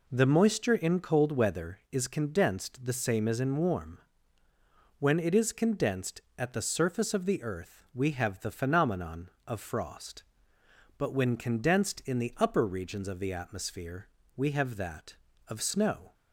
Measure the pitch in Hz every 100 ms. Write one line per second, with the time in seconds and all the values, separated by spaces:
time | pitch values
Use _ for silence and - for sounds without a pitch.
0 | _ 123 131 151 214 - - 226 160 180
1 | - 156 151 139 107 87 82 - _ 135
2 | 127 - 147 160 165 95 - - 123 123
3 | - 113 110 117 131 143 180 131 78 85
4 | _ _ _ _ _ _ _ _ _ _
5 | 143 160 170 208 220 - 226 202 120 92
6 | - - _ - 127 113 - - 175 202
7 | 208 208 180 180 117 87 87 - _ 123
8 | 147 131 110 92 110 - 131 170 143 92
9 | 85 82 87 _ - 110 - 117 82 -
10 | - - _ _ _ _ _ - _ _
11 | 139 135 123 117 123 113 135 190 196 -
12 | - 123 120 - 226 - 110 92 92 104
13 | 98 90 95 90 87 95 - - 85 90
14 | - _ _ - 143 143 131 104 87 78
15 | - - _ _ - 110 - 196 208 -
16 | - _ _